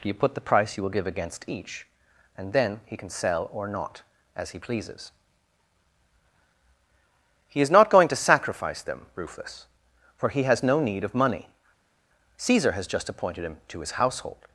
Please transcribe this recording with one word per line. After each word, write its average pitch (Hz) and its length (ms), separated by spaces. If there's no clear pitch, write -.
you 101 80
put - 220
the - 60
price 107 360
you 101 60
will 98 60
give 95 180
against 87 400
each, - 380
and 95 160
then 110 320
he 110 120
can 104 140
sell 90 440
or 101 140
not 98 340
as 87 160
he - 80
pleases. - 560
He 143 120
is 139 100
not 214 200
going 180 180
to 135 80
sacrifice - 640
them, 62 200
Rufus, - 520
for 123 120
he 135 140
has 127 200
no 139 180
need 101 240
of 95 100
money; 120 340
Caesar 170 360
has 92 140
just - 220
appointed 90 360
him 80 120
to 85 120
his 73 120
household." - 600